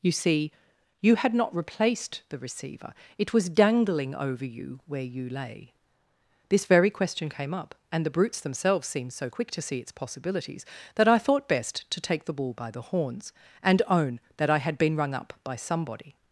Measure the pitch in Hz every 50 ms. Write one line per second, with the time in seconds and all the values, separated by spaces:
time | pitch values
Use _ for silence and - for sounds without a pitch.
0 | - 180 160 - - 175 160 151 151 151 _ _ _ _ _ _ _ _ _ _
1 | - 214 233 - - 254 220 240 233 - - 170 160 - - - 220 233 240 -
2 | - - - - _ _ - 123 127 127 - - - 135 - - - - - -
3 | - - - - 208 - - 233 180 180 160 220 208 208 226 240 226 202 175 147
4 | 135 131 139 131 143 135 131 120 135 127 113 120 139 135 127 131 _ - 143 135
5 | 131 127 120 131 127 123 127 135 135 117 107 104 110 - _ _ _ _ _ _
6 | _ _ _ _ _ _ _ _ _ _ 196 196 - - 185 175 180 208 - -
7 | 196 170 - - 160 151 - - 139 143 175 190 151 - - _ _ _ - 160
8 | 156 151 139 165 196 233 - - - 143 131 - - 185 196 170 139 - - 147
9 | 123 127 - - 139 123 - - 240 - - - - - 143 123 110 - _ -
10 | 135 123 - 131 - 175 - - - - - - - - - - - - _ -
11 | 220 220 233 220 - - 277 277 277 - 170 123 117 - - - - _ - 175
12 | - - 175 151 _ - 156 139 139 127 117 - 120 113 107 123 117 - - 180
13 | 151 127 120 208 - - _ _ - - _ - - 190 185 185 - - 185 170
14 | 156 131 120 117 _ _ _ - 151 143 151 147 127 160 151 - 160 156 160 151
15 | 147 139 135 - - _ - _ _ 131 127 117 - - 170 165 165 127 110 101
16 | - 147 - _ _ _